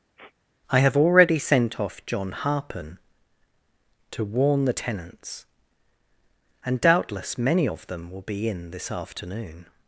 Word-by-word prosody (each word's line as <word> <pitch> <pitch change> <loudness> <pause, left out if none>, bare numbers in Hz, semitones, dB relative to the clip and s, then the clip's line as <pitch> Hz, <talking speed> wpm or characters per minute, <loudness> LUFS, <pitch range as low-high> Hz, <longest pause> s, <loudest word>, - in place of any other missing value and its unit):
I 130 - +4
have 135 +1 +4
already 170 +1 +7
sent 125 -6 +1
off 100 -3 -6
John 95 -5 -4
Harpen 140 - -5 1.1
to 110 - -4
warn 135 +6 +1
the 125 - +2
tenants, 100 -8 -7 1.2
and 125 0 -2
doubtless 165 - +2
many 140 +6 +1
of - - -5
them 85 -1 -10
will 95 0 -12
be 105 +2 -4
in 85 -5 -8
this - - -8
afternoon. 90 -3 -9
115 Hz, 130 wpm, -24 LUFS, 95-140 Hz, 1.2 s, already